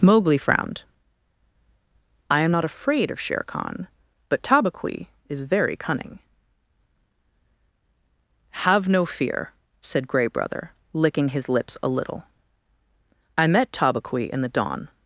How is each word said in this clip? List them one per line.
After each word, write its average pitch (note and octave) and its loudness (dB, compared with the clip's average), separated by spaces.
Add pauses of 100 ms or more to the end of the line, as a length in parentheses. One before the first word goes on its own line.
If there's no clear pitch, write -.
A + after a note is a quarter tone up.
Mowgli F3+ 6
frowned. - -2 (1500)
"I D3 4
am E3 2
not E3+ 2
afraid C4 0
of - -8
Shere - -6
Khan, G1+ -8 (420)
but - 0
Tabaqui - 0 (200)
is C#3 -8
very C#3 0
cunning." - -6 (2250)
"Have F#3+ 2
no F#3 2
fear," - -6 (280)
said C3 -4
Gray B2 2
Brother, - -6 (200)
licking D#3 2
his C3 -4
lips - -2
a C3+ 0
little. - -4 (1120)
"I D#3+ 4
met G#3 4
Tabaqui A#2+ -2
in C3 -4
the B2 -4
dawn. C#2+ -4 (160)